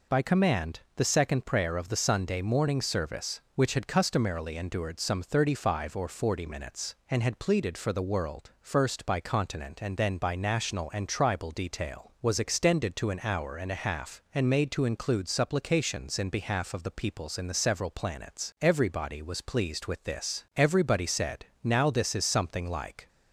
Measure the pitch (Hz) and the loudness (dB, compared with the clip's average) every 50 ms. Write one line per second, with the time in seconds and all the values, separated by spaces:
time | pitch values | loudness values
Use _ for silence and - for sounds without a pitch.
0 | _ _ 131 131 135 - 185 190 196 180 127 90 78 82 80 - - _ _ - | _ _ 0 0 4 4 4 4 6 4 4 2 0 -4 -8 -10 -16 _ _ 0
1 | 135 - - 156 143 - 147 131 - - - 110 90 82 82 87 85 87 107 - | 0 4 4 2 4 4 2 0 0 0 0 2 2 2 0 -2 -2 -2 -2 0
2 | - - 110 98 95 82 92 90 92 107 117 139 156 147 143 135 - - - 98 | 2 2 2 2 0 0 -2 -2 0 2 2 2 2 2 0 0 0 0 0 0
3 | 80 76 - - - - - - _ _ _ - 135 - - 135 104 - - 185 | -2 -2 -4 -8 -6 -6 -8 -8 _ _ _ 2 2 2 2 -4 -4 2 2 2
4 | 185 - - 147 117 98 85 82 80 82 80 80 90 90 - 92 82 80 82 - | 2 4 2 2 2 2 0 -2 -4 -4 -4 -4 -4 -4 -2 -4 -4 -4 -6 -6
5 | - - 107 92 87 - - 147 151 147 143 - - 98 87 78 76 78 - 98 | -2 -2 0 -2 -2 0 2 2 4 2 0 2 0 0 0 0 -4 -6 -4 -4
6 | 90 82 - - 123 113 98 82 85 78 76 71 69 - - - - - - _ | -6 -6 -4 0 0 0 0 0 -4 -8 -8 -10 -10 -10 -8 -8 -8 -8 -10 _
7 | _ - 135 123 113 127 113 _ - - 202 208 147 92 80 - - 113 95 95 | _ -2 0 2 2 0 0 _ 0 2 2 2 2 -2 -4 -2 -2 -2 0 0
8 | 92 92 104 95 85 73 73 - _ - _ _ _ - - 143 135 123 - - | 0 0 0 0 0 -2 -6 -10 _ -20 _ _ _ 0 2 2 2 2 0 -4
9 | - - 113 90 - - - 110 95 - - 78 71 69 76 - 107 101 98 92 | -2 -2 -2 -2 0 0 0 0 0 0 -4 -8 -8 -10 -10 -6 -6 -4 0 0
10 | 110 101 95 87 - 90 87 90 95 104 113 117 - - - 90 82 76 - 104 | 2 0 2 0 0 -2 0 0 0 0 0 0 -2 -2 -4 -4 -4 -4 -4 -4
11 | 101 - - - 143 127 101 - 82 82 80 - 92 87 - - 87 71 64 - | -4 -4 0 2 2 2 2 0 -4 -6 -4 -4 -4 -4 -4 -4 -6 -6 -6 -12
12 | - - _ _ - 117 107 - 107 - - - - 170 170 160 120 95 - - | -16 -20 _ _ 0 0 2 2 0 0 0 4 4 4 4 4 2 -2 -2 0
13 | 120 107 95 92 - 110 98 85 73 69 71 85 92 92 95 - - 104 87 73 | -2 0 -2 -2 -2 -2 -2 0 -2 -4 -6 -6 -4 -4 -6 -2 -2 -2 -2 -2
14 | 64 - - - _ _ - 143 131 127 131 143 147 135 - - 135 120 113 - | -6 -10 -14 -20 _ _ -2 0 2 4 4 2 2 0 0 0 0 0 0 -2
15 | - - 123 101 92 - - - 120 - - 139 - - 165 165 - - - 78 | 0 0 0 0 0 -2 0 0 0 0 0 -4 0 2 2 2 2 0 -4 -6
16 | 65 73 - - 98 95 - 107 - - 104 92 87 - - 92 82 - - - | -6 -4 -4 -2 -2 0 -2 -2 -2 -2 -2 -2 -2 -4 -8 -6 -6 -8 -6 -2
17 | - 104 - - 80 76 - - 92 90 87 - - 123 104 87 98 85 _ - | -4 -4 -4 -4 -10 -8 -6 -6 -6 -2 -2 0 2 2 2 0 -2 -6 _ -4
18 | - 95 76 65 50 - _ - - - _ _ - 165 175 151 127 92 - 82 | -4 -4 -4 -6 -12 -14 _ -8 -10 -10 _ _ 4 4 6 6 2 2 2 -2
19 | 78 71 73 76 78 80 90 - - - - 127 95 80 78 - - - 87 - | -4 -4 -6 -8 -6 -6 -6 -6 -6 -2 0 0 0 0 -2 -6 -4 -4 -6 -4
20 | _ - 76 - - - - - - _ _ - 143 147 170 190 175 127 113 90 | _ -6 -6 -4 -4 -6 -6 -6 -10 _ _ 4 4 6 6 4 4 4 4 2
21 | 90 - - - 101 71 - - - _ _ _ - 117 117 123 139 151 120 123 | 2 -2 0 0 0 -2 -2 -8 -14 _ _ _ 0 2 4 4 4 4 4 2
22 | 107 - - 104 - - - 113 92 - - 92 87 87 87 76 57 50 - - | 0 2 0 0 0 2 2 2 0 0 -4 -6 -4 -2 -4 -4 -6 -8 -12 -16
23 | - _ _ _ _ _ | -20 _ _ _ _ _